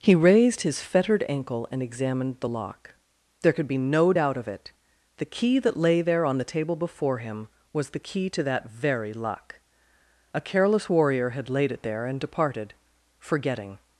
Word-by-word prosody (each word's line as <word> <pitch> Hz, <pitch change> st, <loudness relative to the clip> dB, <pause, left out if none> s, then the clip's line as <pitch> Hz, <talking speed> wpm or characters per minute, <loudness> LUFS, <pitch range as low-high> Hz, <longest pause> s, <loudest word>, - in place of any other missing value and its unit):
He 200 Hz, -4 st, +9 dB
raised 210 Hz, +8 st, +7 dB
his 155 Hz, -9 st, -1 dB
fettered 195 Hz, +3 st, +2 dB
ankle 130 Hz, -5 st, -4 dB
and 130 Hz, 0 st, -4 dB
examined 130 Hz, +1 st, -3 dB
the 125 Hz, -, -4 dB
lock. 110 Hz, -5 st, -8 dB, 0.5 s
There 165 Hz, -, +6 dB
could 160 Hz, -1 st, -3 dB
be 135 Hz, 0 st, -2 dB
no 155 Hz, +7 st, +4 dB
doubt 145 Hz, -7 st, +2 dB
of 120 Hz, -2 st, -7 dB
it! 100 Hz, -2 st, -10 dB, 0.4 s
The -, -, -5 dB
key 245 Hz, +3 st, +1 dB
that 235 Hz, -3 st, +1 dB
lay 170 Hz, +1 st, +4 dB
there 170 Hz, -1 st, +2 dB
on 135 Hz, -1 st, +1 dB
the 125 Hz, -, -2 dB
table 160 Hz, +4 st, -3 dB
before 155 Hz, -6 st, -3 dB
him 110 Hz, -1 st, -10 dB, 0.2 s
was 145 Hz, -3 st, -3 dB
the -, -, -6 dB
key 190 Hz, -2 st, -4 dB
to 175 Hz, -, -2 dB
that 130 Hz, -3 st, -3 dB
very 115 Hz, -2 st, -2 dB
luck. 115 Hz, -1 st, -8 dB, 0.7 s
A -, -, -1 dB
careless 195 Hz, +2 st, +2 dB
warrior 140 Hz, -7 st, +3 dB
had 135 Hz, +1 st, -8 dB
laid 135 Hz, 0 st, 0 dB
it -, -, -10 dB
there 110 Hz, 0 st, -5 dB
and 130 Hz, +2 st, -5 dB
departed, 140 Hz, -9 st, -3 dB, 0.4 s
forgetting. 125 Hz, -11 st, -4 dB
140 Hz, 185 wpm, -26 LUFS, 125-170 Hz, 0.7 s, He